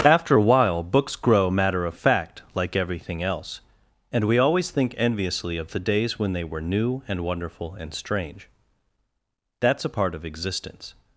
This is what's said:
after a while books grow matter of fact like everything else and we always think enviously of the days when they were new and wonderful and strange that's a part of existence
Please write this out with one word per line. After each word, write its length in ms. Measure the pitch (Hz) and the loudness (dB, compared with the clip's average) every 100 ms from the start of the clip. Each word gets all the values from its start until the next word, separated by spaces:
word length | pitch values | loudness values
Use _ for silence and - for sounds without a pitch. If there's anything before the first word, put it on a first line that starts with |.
after 340 | 147 170 - 131 | 6 4 6 4
a 60 | |
while 400 | 104 131 110 85 | 6 6 4 0
books 340 | 85 135 139 - | 2 0 0 -2
grow 320 | 120 107 92 | 2 4 4
matter 360 | 95 95 92 87 | 2 0 0 -4
of 80 | |
fact 480 | - 139 110 82 - - | 0 2 2 -2 -16 -8
like 220 | 95 90 98 | -4 -2 -2
everything 460 | 90 85 - 85 | -2 -4 -6 -4
else 380 | 90 82 - - _ _ _ _ _ | -4 -4 -8 -16 _ _ _ _ _
and 140 | 120 107 | -2 2
we 120 | 120 | 4
always 340 | 135 180 - | 4 2 -2
think 220 | - 127 - | -2 -2 0
enviously 600 | 120 107 92 - 87 85 | -2 0 -2 -4 -4 -6
of 140 | 80 | -4
the 80 | 98 | -4
days 380 | 92 104 113 - | 0 0 0 -2
when 140 | 104 | -2
they 120 | 90 | -2
were 180 | 82 80 | -4 -6
new 400 | 80 101 117 131 131 | -2 0 0 -4 -6
and 140 | 92 | -4
wonderful 520 | 87 87 85 - 80 95 | -2 -4 -6 -8 -10 -8
and 180 | 85 | -10
strange 560 | - - 101 80 98 - _ _ _ _ _ _ _ _ _ _ _ | -12 -4 -4 -4 -12 -20 _ _ _ _ _ _ _ _ _ _ _
that's 260 | 120 139 - | 0 0 -4
a 40 | |
part 260 | - 92 | -2 -2
of 100 | 80 | -2
existence 680 | 82 76 92 - - - - _ _ | -10 -8 -6 -6 -10 -18 -20 _ _